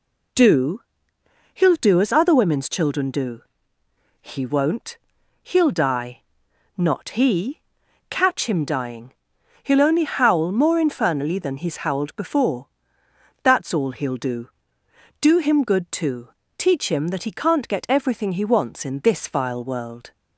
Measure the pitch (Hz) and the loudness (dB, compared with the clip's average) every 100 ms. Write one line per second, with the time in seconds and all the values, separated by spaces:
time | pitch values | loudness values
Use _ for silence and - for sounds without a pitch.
0 | _ _ _ - 240 143 131 208 _ _ | _ _ _ 4 6 6 0 -6 _ _
1 | _ _ _ _ _ - 370 339 214 175 | _ _ _ _ _ 2 2 4 4 4
2 | 208 269 339 285 190 143 135 - 151 143 | 4 2 4 4 4 0 -4 -2 -2 -2
3 | 135 139 127 117 _ _ _ _ _ _ | -2 -2 -6 -8 _ _ _ _ _ _
4 | _ _ - - 127 143 139 226 - - | _ _ -12 -8 -2 0 0 -2 -8 -20
5 | _ _ _ _ - 359 330 170 139 123 | _ _ _ _ -2 2 2 0 -2 -2
6 | 123 123 _ _ _ _ _ - 175 - | -6 -14 _ _ _ _ _ -2 -2 -2
7 | - 214 262 175 214 - _ _ _ _ | -6 0 2 2 -4 -10 _ _ _ _
8 | _ - 359 - - 180 147 139 123 117 | _ -2 -2 -2 -2 -2 0 -4 -4 -10
9 | 123 _ _ _ _ _ - 277 285 330 | -18 _ _ _ _ _ 0 2 4 2
10 | 311 - 247 170 170 208 311 330 311 - | 0 2 2 2 0 2 2 2 0 0
11 | 208 151 147 190 160 135 170 - 160 139 | -2 0 -2 -4 -4 -6 -6 -6 -4 -4
12 | 147 - 180 285 233 123 - _ _ _ | -4 -8 -4 0 0 -2 -12 _ _ _
13 | _ _ _ _ - 262 - 165 135 127 | _ _ _ _ 0 0 0 -2 -2 -4
14 | 139 127 135 120 120 _ _ _ _ _ | -4 -2 -4 -4 -8 _ _ _ _ _
15 | _ _ 294 349 294 302 269 190 175 - | _ _ 2 2 2 2 2 0 -2 -4
16 | 151 123 120 _ _ - 370 359 - 147 | -4 -4 -12 _ _ -2 0 0 0 -2
17 | 160 185 220 - 320 330 - 185 - 277 | -2 -4 -8 -4 0 0 0 -6 0 0
18 | 269 226 202 175 208 226 123 - 135 139 | 0 -4 -4 -2 0 0 0 -6 -6 0
19 | 226 180 - 151 127 123 123 127 117 117 | 0 0 -4 -4 -2 -4 -6 -6 -8 -14
20 | - _ _ | -20 _ _